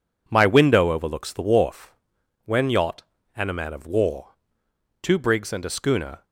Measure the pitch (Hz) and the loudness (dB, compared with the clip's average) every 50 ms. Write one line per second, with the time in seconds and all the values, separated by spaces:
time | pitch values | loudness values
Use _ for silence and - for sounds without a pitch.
0 | _ _ _ _ _ _ 110 110 107 98 104 139 151 147 120 101 87 85 82 80 | _ _ _ _ _ _ 4 4 4 6 6 6 6 6 4 4 4 2 0 -2
1 | 80 78 76 76 - - - - 85 101 113 113 87 65 - - - _ _ _ | -4 -6 -8 -8 -10 -10 -10 -6 -2 2 2 2 2 0 -4 -14 -20 _ _ _
2 | _ _ _ _ _ _ _ _ _ - 110 123 135 135 120 101 85 82 - - | _ _ _ _ _ _ _ _ _ -4 -2 -2 -2 0 0 0 0 0 -4 -12
3 | _ _ _ _ _ _ _ - 98 98 90 85 80 78 78 73 73 80 90 110 | _ _ _ _ _ _ _ -8 -6 -6 -6 -6 -8 -8 -10 -14 -12 -4 -2 0
4 | 104 82 71 69 - _ _ _ _ _ _ _ _ _ _ _ _ _ _ _ | 0 0 -4 -8 -16 _ _ _ _ _ _ _ _ _ _ _ _ _ _ _
5 | - - 185 185 120 117 113 110 104 - - 95 85 85 - - - 139 127 101 | -4 -2 -2 -2 0 -2 -2 -2 -2 -8 -10 -10 -8 -8 -10 -6 -2 -2 -2 -2
6 | 78 67 69 - _ _ | -4 -8 -14 -18 _ _